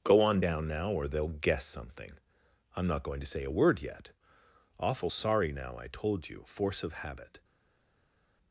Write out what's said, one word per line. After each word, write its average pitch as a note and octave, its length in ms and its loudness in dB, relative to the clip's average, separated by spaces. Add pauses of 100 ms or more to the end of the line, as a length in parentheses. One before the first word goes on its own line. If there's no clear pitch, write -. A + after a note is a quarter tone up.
Go G#2 180 8
on G#2+ 200 6
down D#2+ 280 0
now, D#2+ 240 -2
or D2 160 -2
they'll D2+ 200 0
guess D#2+ 380 0
something. A1+ 460 -10 (640)
I'm F2+ 120 0
not D2 160 0
going C#2+ 160 -4
to C#2 80 -6
say C#2+ 180 -4
a C2+ 80 -4
word A2 300 4
yet. - 300 -12 (680)
Awful F#2+ 300 0
sorry G2+ 460 2
now B1+ 260 -8
I A#1+ 80 -12
told G2+ 420 -2
you. - 180 -14
Force - 360 -2
of E2 100 -6
habit." - 460 -12 (1120)